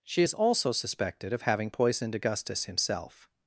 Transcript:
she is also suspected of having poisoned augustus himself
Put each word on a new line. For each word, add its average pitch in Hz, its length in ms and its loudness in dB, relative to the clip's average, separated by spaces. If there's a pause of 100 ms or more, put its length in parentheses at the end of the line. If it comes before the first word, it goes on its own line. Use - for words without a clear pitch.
she - 200 2
is 170 120 4
also 220 380 2
suspected 98 640 -2
of 120 80 -2
having 107 280 2
poisoned 117 460 2
augustus 104 500 -2
himself - 640 -4 (180)